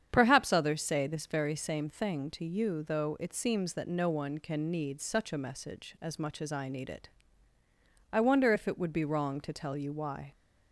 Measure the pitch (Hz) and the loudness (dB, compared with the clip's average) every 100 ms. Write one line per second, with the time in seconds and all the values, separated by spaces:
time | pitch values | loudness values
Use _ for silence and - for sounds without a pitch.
0 | _ 240 233 277 - 180 151 156 - 151 | _ 6 8 6 6 4 4 0 0 0
1 | 139 156 - 156 147 151 - 151 151 - | 0 -4 -2 0 0 -2 -2 -2 -4 -2
2 | 214 156 139 - 165 185 226 156 156 156 | -2 -2 -4 -6 -4 0 0 -2 -2 0
3 | 151 - 175 - 240 220 180 - - 175 | 0 -2 -6 -2 0 0 0 -4 -4 0
4 | 175 151 143 151 - 151 156 170 143 139 | 2 0 -2 -6 -4 -2 0 0 -2 -4
5 | - 220 - 151 131 127 - 98 - - | 0 -2 0 -6 -6 -8 -12 -12 -16 -10
6 | 160 156 151 - 151 147 135 135 131 - | -8 -4 -6 -4 -6 -4 -4 -6 -8 -12
7 | - _ _ _ _ _ _ _ _ _ | -16 _ _ _ _ _ _ _ _ _
8 | _ 220 240 277 254 208 - - 175 160 | _ 2 4 6 6 4 2 -2 -2 0
9 | 147 151 143 139 - 147 147 143 143 151 | 0 0 0 -2 -6 -6 -6 -4 -6 -4
10 | 151 143 139 _ _ _ _ | -6 -6 -12 _ _ _ _